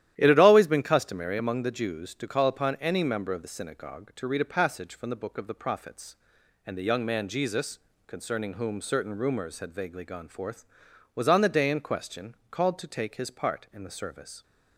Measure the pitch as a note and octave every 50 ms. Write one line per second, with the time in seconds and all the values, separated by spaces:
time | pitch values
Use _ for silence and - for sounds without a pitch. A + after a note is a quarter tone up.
0 | _ _ _ - - C#3+ D3+ D3 F3 G#3 G#3 G#3+ G3 D3 D#3 D3 C3 - D#3+ C3+
1 | - - G2+ F2+ E2+ F2+ G2 A2 A#2 A#2 A#2 B2+ A#2+ B2 A#2+ A#2+ A#2 G2 E2 D#2
2 | F2+ - - _ B2 - - C#3+ C3+ C3+ C3 - C#3 C3+ C3+ - - E3 F3+ F#3+
3 | E3+ C3+ A2+ G#2 G2 F#2 F#2 F2 E2 - - - F#2 E2 D#2 - D#2 C#2+ C2+ D#2
4 | G2+ - _ - - B2+ C3+ C#3+ D3 - - F3 F3+ D3+ - - F2+ - - _
5 | - A#2+ B2 G#2+ A2 G#2 _ - G#2 G2+ G#2+ _ - C3 G#2+ - - - - -
6 | - - - _ _ _ _ _ _ _ _ _ _ - G2 F2+ F#2 G#2 A#2+ B2+
7 | A#2 A2+ A#2 A2 G#2 F#2+ G#2+ C3+ C#3+ A#2+ G2+ A#2+ D3 - - _ _ _ _ _
8 | _ - - F2+ - - A#2+ A2 G#2+ G2+ F2 F#2+ A#2+ A2 G#2 G2+ - - C#3 C3+
9 | G2+ G#2 G#2 G2+ A#2+ C#3 C3+ A2 F2 D#2+ - - F#2+ F2 E2 G2+ F#2+ F2 E2+ F2+
10 | F2 - F#2+ F2 E2 E2 - - F#2+ G2+ A#2+ - - _ _ - - - - -
11 | - _ _ - A#2+ C#3 E3+ G3 G#3+ G3 C#3 D#3 C#3 C#3 C#3+ D3 - - A2 -
12 | - - - F2 F#2 A2+ B2 _ _ _ - - F3+ F#3 F3+ F3+ - D3+ - -
13 | A2+ G#2+ - - C3 - _ - - A2 D#2+ - - _ - G#2+ F#2+ F2 - -
14 | G#2 F2 D#2 D2+ D2 - - - _ _ _ _ _ _ _